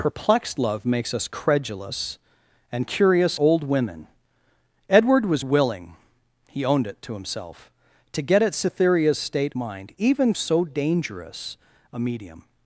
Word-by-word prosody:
Perplexed 215 +9 0
love 110 -5 -2
makes 120 -2 -1
us 120 - -2
credulous 115 -10 -2 0.5
and 120 0 -4
curious 180 - +3
old 155 +2 +4
women. 120 - -2 0.8
Edward 225 +4 +6
was 150 -6 0
willing, 120 -12 0 0.5
he 140 - -7
owned 135 -3 +2
it 100 - -13
to 115 - -9
himself, 95 -2 -10 0.4
to 155 - -3
get 190 +8 +4
at 220 -3 +2
Cytherea's 180 -5 +2
state 145 0 -2
mind, 105 -5 -8
even 255 +2 +3
so 170 0 +1
dangerous 145 - -4 0.4
a 120 - -8
medium. 105 -9 -6
140 Hz, 135 wpm, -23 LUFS, 115-175 Hz, 0.8 s, Edward